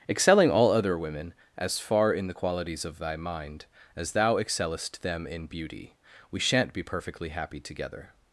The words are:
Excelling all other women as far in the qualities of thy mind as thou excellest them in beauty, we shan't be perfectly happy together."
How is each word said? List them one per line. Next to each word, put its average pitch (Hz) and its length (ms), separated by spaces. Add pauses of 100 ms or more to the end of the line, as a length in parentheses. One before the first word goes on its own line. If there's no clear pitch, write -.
Excelling 180 400
all 107 220
other 98 260
women 78 360 (240)
as - 220
far 107 340
in 92 140
the 90 60
qualities 87 540
of 80 140
thy 80 180
mind 80 500 (300)
as 85 160
thou 107 240
excellest - 680
them 85 240
in 82 200
beauty, 80 500 (340)
we 98 80
shan't - 340
be 90 100
perfectly 85 480
happy 78 300
together." 71 540 (180)